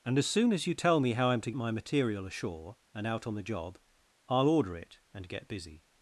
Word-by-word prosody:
And 125 +3 0
as 140 - +4
soon 230 +3 +4
as 180 -8 0
you 175 - +1
tell 165 0 +4
me 125 -4 +2
how 125 +2 +3
I'm 125 -2 +2
to 115 - -5
my 115 -4 -3
material 110 -4 -1
ashore 90 +2 -8 0.2
and 105 0 -6
out 115 +1 -4
on 110 - -4
the 105 - -7
job, 90 -4 -7 0.5
I'll 130 +3 +4
order 145 - +2
it 85 - -17
and 95 -2 -13
get - - -10
busy." 85 -7 -11
115 Hz, 240 wpm, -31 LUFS, 95-135 Hz, 0.5 s, as